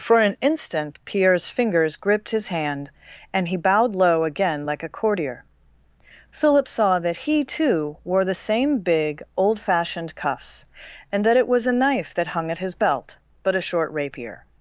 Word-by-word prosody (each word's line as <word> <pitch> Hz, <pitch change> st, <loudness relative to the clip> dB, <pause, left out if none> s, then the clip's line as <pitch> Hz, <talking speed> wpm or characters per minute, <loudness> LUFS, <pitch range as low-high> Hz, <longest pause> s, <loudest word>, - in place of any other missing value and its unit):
For 230 Hz, 0 st, +5 dB
an 205 Hz, -3 st, +3 dB
instant 165 Hz, -, -1 dB
Pierre's 185 Hz, -3 st, +3 dB
fingers 170 Hz, -10 st, +1 dB
gripped 210 Hz, +1 st, 0 dB
his 220 Hz, -1 st, +1 dB
hand, 145 Hz, -5 st, -4 dB, 0.4 s
and 190 Hz, -2 st, 0 dB
he 185 Hz, -, -2 dB
bowed 200 Hz, +4 st, +3 dB
low 170 Hz, -3 st, +4 dB
again 160 Hz, -2 st, -1 dB
like 150 Hz, +1 st, -5 dB
a 165 Hz, -, -6 dB
courtier. 210 Hz, +6 st, -3 dB, 0.9 s
Philip 285 Hz, -3 st, +3 dB
saw 195 Hz, -7 st, +2 dB
that 170 Hz, 0 st, -3 dB
he, 300 Hz, -, 0 dB
too, 165 Hz, -, -1 dB
wore 190 Hz, +2 st, +2 dB
the 190 Hz, 0 st, -1 dB
same 250 Hz, +9 st, +2 dB
big, 155 Hz, -, -1 dB
old 210 Hz, +3 st, +2 dB
fashioned 170 Hz, -4 st, -2 dB
cuffs, -, -, -3 dB, 0.4 s
and 200 Hz, +1 st, 0 dB
that 230 Hz, +1 st, +5 dB
it 255 Hz, -, +5 dB
was 245 Hz, -1 st, +2 dB
a 250 Hz, -, +2 dB
knife 260 Hz, +2 st, +1 dB
that 175 Hz, -, -1 dB
hung 165 Hz, -2 st, -4 dB
at 165 Hz, -, -5 dB
his 185 Hz, -1 st, -5 dB
belt, -, -, -1 dB, 0.3 s
but 190 Hz, 0 st, +1 dB
a 190 Hz, -, +1 dB
short 170 Hz, -3 st, -1 dB
rapier. 130 Hz, -, -7 dB
185 Hz, 175 wpm, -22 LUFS, 160-220 Hz, 0.9 s, For